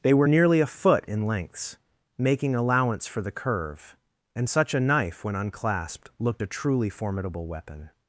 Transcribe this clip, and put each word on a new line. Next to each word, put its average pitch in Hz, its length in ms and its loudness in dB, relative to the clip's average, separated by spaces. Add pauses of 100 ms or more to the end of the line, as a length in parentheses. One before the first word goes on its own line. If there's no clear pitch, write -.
They 135 100 6
were 143 140 6
nearly 160 360 6
a 143 60 2
foot - 380 2
in 107 200 -2
lengths, 104 520 -6 (400)
making 135 380 0
allowance 123 500 0
for - 160 -6
the 101 100 -6
curve, 85 680 -6 (380)
and 123 140 -2
such 156 260 0
a 139 60 2
knife 131 460 0
when 104 100 -4
unclasped 98 840 -4
looked 117 240 -2
a 104 60 -4
truly 127 420 -2
formidable 92 580 -6
weapon. 78 440 -12 (180)